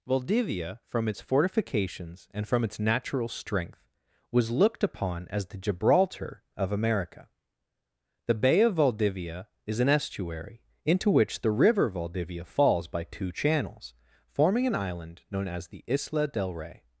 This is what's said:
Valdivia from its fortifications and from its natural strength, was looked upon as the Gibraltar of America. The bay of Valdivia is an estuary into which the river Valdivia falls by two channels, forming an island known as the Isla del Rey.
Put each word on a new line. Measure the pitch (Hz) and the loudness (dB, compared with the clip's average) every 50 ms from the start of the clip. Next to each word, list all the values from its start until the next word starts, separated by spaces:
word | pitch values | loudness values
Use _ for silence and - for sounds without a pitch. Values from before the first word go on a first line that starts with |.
| _ | _
Valdivia | 127 131 135 127 135 208 240 233 180 110 90 82 82 101 - _ | 0 -2 0 0 0 0 0 0 0 -2 -4 -4 -6 -8 -12 _
from | _ - 117 113 | _ -4 -2 -2
its | 110 104 - | -2 -4 -6
fortifications | - - 131 139 165 185 - 226 - - - 110 95 90 - - 87 82 85 90 - _ | -4 0 2 2 2 2 0 -2 -2 0 -2 -2 -2 -2 -4 -10 -12 -12 -12 -16 -20 _
and | - 104 107 | -6 -6 -2
from | - 127 120 117 | 0 0 0 0
its | 107 - - | -2 -2 -2
natural | 107 110 113 127 - - - 131 117 | 0 0 0 0 -2 -4 -4 -2 -4
strength, | 117 - - - - 104 92 85 - - _ _ _ _ _ _ _ _ _ _ _ | -4 -6 -10 -6 -2 -2 -2 -2 -4 -12 _ _ _ _ _ _ _ _ _ _ _
was | - 123 113 113 | 2 2 2 2
looked | 117 135 185 233 - - - | 2 4 2 2 4 0 -2
upon | 180 - - 104 92 87 87 90 | -2 0 -4 -4 -2 -2 -6 -8
as | - - 104 95 | -4 -4 -4 -4
the | _ - | _ -10
Gibraltar | 95 - 104 92 90 107 113 139 175 190 - - - - - - - _ _ _ | -4 -2 -2 -2 2 4 4 6 4 4 0 -2 -10 -8 -10 -10 -14 _ _ _
of | - 98 92 | -4 -2 -2
America. | 104 104 110 113 113 101 90 - - - - _ _ _ _ _ _ _ _ _ _ _ _ _ _ _ _ _ _ _ _ | 0 0 0 0 0 0 -2 -4 -10 -20 -20 _ _ _ _ _ _ _ _ _ _ _ _ _ _ _ _ _ _ _ _
The | - 113 | -2 0
bay | 107 117 131 151 190 | 2 4 4 4 4
of | 226 233 185 | 4 4 4
Valdivia | 160 147 131 113 104 107 101 95 95 87 82 82 90 - _ _ _ _ | 4 4 4 4 2 0 0 0 -2 -6 -6 -6 -8 -10 _ _ _ _
is | - 110 110 | -4 0 2
an | 123 135 | 4 4
estuary | 143 147 - - - - 92 82 82 80 82 85 113 - _ _ _ _ _ | 4 2 0 -4 -6 -6 -4 -4 -4 -6 -8 -10 -14 -20 _ _ _ _ _
into | 147 180 185 - 214 | 0 0 2 2 4
which | 185 131 107 - - - | 6 6 4 4 0 -2
the | - 110 | 0 0
river | 107 107 151 214 233 208 151 110 | 4 4 4 4 4 4 0 0
Valdivia | 92 90 85 85 85 92 85 85 87 85 87 | 0 -4 -6 -2 -2 -4 -4 -4 -6 -8 -10
falls | - - - 143 131 101 87 85 | -4 2 4 4 4 4 2 -2
by | - - 85 85 | -4 -4 -6 -6
two | - - - - 90 | -6 -6 -6 -6 -4
channels, | - - - 151 160 151 110 - - - - - _ _ _ _ _ _ _ | -4 -2 0 0 0 0 -2 -6 -10 -14 -18 -20 _ _ _ _ _ _ _
forming | _ _ - 147 180 202 247 254 | _ _ 2 2 2 2 2 0
an | 262 202 | 0 0
island | 113 98 92 87 87 82 82 85 - _ _ | -2 -2 -2 -4 -6 -8 -12 -14 -18 _ _
known | 101 98 98 | -4 -4 -2
as | 92 87 87 87 | -2 -4 -6 -8
the | - - 85 _ | -10 -16 -16 _
Isla | - 127 143 - - - 151 151 | -2 -2 -2 -2 -4 -2 -2 -2
del | 143 - 110 95 92 87 | -2 -2 -4 -4 -2 -4
Rey. | 82 80 82 80 - _ _ _ _ | -6 -8 -10 -12 -16 _ _ _ _